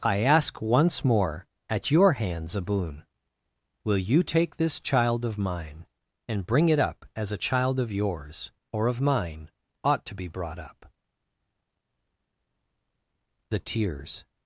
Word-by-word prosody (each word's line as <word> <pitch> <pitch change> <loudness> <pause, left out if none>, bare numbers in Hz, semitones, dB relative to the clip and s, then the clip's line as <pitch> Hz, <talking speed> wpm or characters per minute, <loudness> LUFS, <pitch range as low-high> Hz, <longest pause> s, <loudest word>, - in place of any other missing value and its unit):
I 100 +1 +2
ask 145 0 +4
once 135 +10 +3
more 95 - +1 0.2
at - - -2
your 180 +4 +7
hands 85 -8 -4
a 100 - -1
boon. 90 -6 -3 0.8
Will 105 -2 +1
you 120 - +3
take 165 +1 0
this 165 -2 0
child 120 -3 +2
of 110 -3 -3
mine, 85 -5 -5 0.4
and 100 -5 -4
bring 150 +8 +4
it 155 -2 +4
up - - -1
as 110 -2 -4
a 105 - -3
child 130 +4 +1
of 120 -3 -2
yours, 90 -7 -4 0.2
or 110 +2 0
of 120 0 -1
mine, 85 - -1 0.3
ought - - +2
to - - -8
be 95 -2 -7
brought 85 -1 -8
up?" 85 - -16 2.6
The - - 0
tears 85 -11 -3
105 Hz, 145 wpm, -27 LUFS, 90-130 Hz, 2.6 s, your